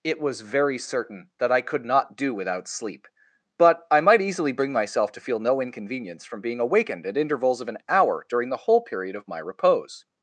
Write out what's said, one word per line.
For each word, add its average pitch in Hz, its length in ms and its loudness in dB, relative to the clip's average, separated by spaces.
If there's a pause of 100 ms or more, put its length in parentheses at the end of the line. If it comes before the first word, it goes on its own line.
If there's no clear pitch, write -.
It 156 160 -4
was 135 220 -4
very 135 360 0
certain 107 600 -8
that 123 140 0
I 127 100 4
could 127 240 -4
not 127 320 0
do 139 180 -2
without 92 340 -4
sleep; 101 400 -10 (500)
but 170 340 6
I 151 100 6
might 202 200 6
easily 175 320 -2
bring 135 180 -2
myself 107 420 0
to - 80 -16
feel 120 180 -2
no 127 220 2
inconvenience 110 640 -10
from 104 160 -12
being 117 180 -6
awakened 120 460 0
at 101 120 -4
intervals 131 440 0
of 117 80 -8
an 107 100 -10 (100)
hour 131 400 2
during 120 200 -2
the 131 80 -6
whole 226 240 2
period 95 340 -8
of 104 120 -12
my 82 120 -10
repose. 95 680 -2 (180)